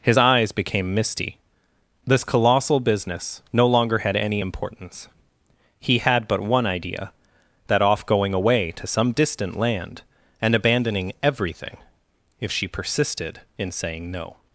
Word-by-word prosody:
His 120 -6 +5
eyes 120 -5 +6
became 95 -2 -2
misty, 110 0 -2 0.7
this 130 -2 +4
colossal 130 +4 +3
business 100 -7 -3
no 120 +1 +5
longer 120 -2 +3
had 100 -1 -1
any 105 0 0
importance; 95 -5 -8 0.7
he 125 -2 +3
had 120 -2 +2
but - - 0
one 120 +3 +1
idea, 90 -4 -5 0.5
that 100 0 +3
off 100 0 +3
going 100 -2 +1
away 95 -1 +2
to - - -12
some 115 +3 +1
distant 115 - -1
land, 110 -6 -3 0.4
and 110 0 +2
abandoning 115 -4 +2
everything, 125 - -2 0.6
if - - -5
she - - -1
persisted - - -3 0.2
in - - -5
saying 85 +2 -6
no. 85 -3 -10
110 Hz, 140 wpm, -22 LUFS, 100-120 Hz, 0.7 s, eyes